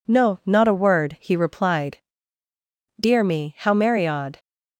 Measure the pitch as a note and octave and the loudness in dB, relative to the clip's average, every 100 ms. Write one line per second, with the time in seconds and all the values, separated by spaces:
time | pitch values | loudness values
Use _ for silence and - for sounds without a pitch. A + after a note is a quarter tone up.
0 | - B3 A#3+ F#3 - G#3 A3+ F#3+ G3 F3 | 2 2 2 -2 0 2 2 2 2 2
1 | D3 D3+ - F3 E3+ - F#3 E3 C#3+ - | -2 -8 -4 -2 -2 -2 -2 -2 -6 -12
2 | _ _ _ _ _ _ _ _ _ - | _ _ _ _ _ _ _ _ _ -4
3 | A3 A#3+ G3 D#3+ D3+ - G#3+ G#3 A3 A3+ | 0 0 0 -2 -6 -6 -2 0 0 0
4 | E3 D3 C#3 - _ _ _ | -2 -4 -8 -14 _ _ _